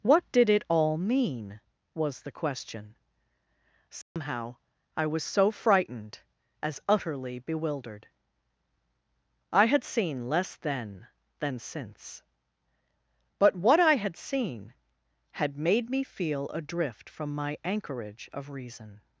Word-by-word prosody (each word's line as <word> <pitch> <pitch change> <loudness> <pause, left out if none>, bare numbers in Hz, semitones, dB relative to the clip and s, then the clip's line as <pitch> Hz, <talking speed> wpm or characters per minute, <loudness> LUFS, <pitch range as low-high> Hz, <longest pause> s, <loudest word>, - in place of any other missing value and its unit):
What 290 +10 +7
did 245 -3 +6
it 210 0 +5
all 155 -2 +3
mean? 155 - -1 0.3
was 150 -4 -3
the 145 - -9
question; 115 -8 -6 0.9
somehow 125 -7 -7 0.4
I 160 - +2
was 155 0 -1
so 195 +6 +4
frightened, 175 - +1 0.4
as 150 -2 -3
utterly 145 -11 0
bewildered. 140 -6 -5 1.5
I 205 +4 +8
had 265 +2 +4
seen 155 - -2
less 175 +8 0
then, 120 - -5 0.3
than 140 -4 -3
since; - - -11 1.1
but 205 0 +6
what 230 - +6
I 320 -3 +8
had 200 -6 -4
seen, 170 - -4 0.6
had 145 -1 -2
made 195 +11 +2
me 270 +1 0
feel 150 - -4
adrift 160 -6 -4
from 145 -2 -7
my 145 0 -3
anchorage 130 - -5
of 140 +1 -8
Reason. 120 -6 -12
155 Hz, 120 wpm, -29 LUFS, 125-195 Hz, 1.5 s, I